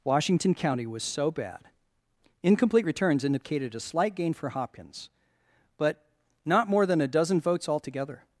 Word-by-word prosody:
Washington 165 +6 +2
County 130 -8 -2
was 115 0 -8
so 145 +4 -1
bad. - - -8 0.8
Incomplete 225 +4 +5
returns 155 -3 +1
indicated 140 -3 -2
a - - -8
slight 175 - -1
gain 170 -2 -1
for 145 -2 -7
Hopkins, 130 -2 -9 0.7
but 150 0 -1 0.4
not 200 +8 +3
more 200 0 +5
than 180 -4 +2
a 140 - +1
dozen 165 +6 +2
votes 175 +1 -1
altogether. 140 -3 -5
155 Hz, 150 wpm, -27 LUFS, 140-180 Hz, 0.8 s, Incomplete